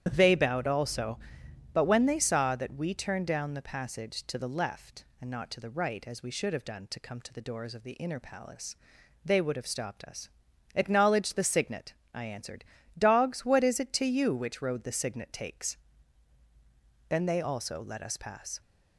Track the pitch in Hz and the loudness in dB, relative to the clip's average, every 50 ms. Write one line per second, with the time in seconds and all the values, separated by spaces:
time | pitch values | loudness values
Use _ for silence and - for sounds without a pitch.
0 | _ 170 - 160 185 185 185 160 156 123 123 127 123 139 139 143 151 - - - | _ 0 6 8 8 8 8 6 4 2 2 0 0 2 2 2 0 0 -2 -4
1 | 113 107 107 - - - - - - - - - - - - 165 151 170 208 233 | -4 -4 -6 -8 -12 -18 -18 -16 -16 -16 -18 -18 -20 0 2 4 6 6 6 6
2 | 247 277 302 320 - - 175 147 135 131 131 127 131 - - 139 151 175 190 - | 6 4 4 2 2 4 4 4 4 2 0 -2 -4 -8 -4 -4 -4 -4 -2 -4
3 | - - 190 190 180 165 160 151 147 147 143 139 - - - 135 131 117 - - | -2 -2 -2 -2 0 0 0 0 -2 -4 -6 -8 -8 -8 -8 -6 -6 -6 -8 -10
4 | 113 110 - - - - - 123 123 123 135 165 175 139 - - - - _ - | -10 -8 -10 -10 -10 -8 -6 -6 -6 -4 -2 -2 -2 -2 -2 -8 -16 -20 _ -20
5 | - _ _ _ 127 123 127 120 110 - - 123 117 117 123 165 180 143 113 95 | -20 _ _ _ -10 -8 -6 -6 -8 -8 -10 -12 -12 -8 -4 -4 -4 -2 -4 -6
6 | - 113 120 - - 127 127 - - 202 175 135 - - 107 101 98 - - - | -10 -12 -12 -10 -10 -8 -6 -4 -4 -2 -2 -4 -6 -8 -10 -10 -10 -12 -12 -12
7 | - - 123 120 - - - 123 113 127 117 113 113 117 120 113 110 127 - - | -10 -12 -12 -12 -12 -12 -14 -10 -8 -8 -8 -6 -8 -8 -10 -12 -12 -12 -10 -6
8 | - 175 156 127 - - - 92 - - - - - - - _ - - - - | -6 -6 -6 -6 -10 -12 -14 -14 -14 -14 -14 -12 -12 -14 -14 _ -20 -20 -20 -20
9 | - _ _ _ _ 160 196 190 170 151 143 131 - - - - 113 101 - _ | -20 _ _ _ _ 2 2 4 4 2 -2 -2 -4 -6 -6 -4 -6 -6 -10 _
10 | - - - - - - _ _ _ _ _ _ _ _ - 190 190 190 202 202 | -18 -16 -14 -16 -16 -16 _ _ _ _ _ _ _ _ -2 -2 0 4 4 6
11 | 202 208 214 214 196 - - - 180 - - 170 - - 117 - - - - _ | 6 6 6 4 2 0 -2 0 0 2 2 2 2 0 -6 -10 -10 -16 -20 _
12 | _ _ - 120 117 110 104 101 - - 98 - - - - - _ - - 165 | _ _ -10 -8 -8 -8 -8 -10 -10 -12 -14 -14 -16 -20 -20 -20 _ -20 0 4
13 | 214 214 226 233 254 262 247 - - 247 269 269 254 254 240 - 262 - - - | 6 8 8 6 4 2 0 -6 2 4 6 6 6 4 2 2 -4 -2 -2 0
14 | 269 254 247 269 277 233 139 120 123 117 - - - 131 127 117 - 127 120 - | 0 2 2 2 2 2 2 0 -2 -4 -4 -4 -2 -2 -2 -2 -4 -6 -4 -2
15 | - 127 104 120 101 _ - - 110 85 - _ - - - - _ _ _ - | -2 -2 -4 -6 -10 _ -8 -10 -10 -10 -10 _ -8 -8 -8 -8 _ _ _ -20
16 | - _ _ _ _ _ - _ _ _ _ - _ _ _ _ _ _ _ _ | -20 _ _ _ _ _ -20 _ _ _ _ -20 _ _ _ _ _ _ _ _
17 | _ _ 170 160 180 180 170 175 160 135 139 117 - - - 80 113 101 107 107 | _ _ 0 0 2 2 0 0 0 -2 -4 -4 -4 -6 -8 -8 -8 -8 -10 -8
18 | - 113 - - - 107 101 - - - - - _ _ _ _ _ _ _ | -6 -8 -8 -8 -8 -12 -12 -12 -12 -12 -12 -12 _ _ _ _ _ _ _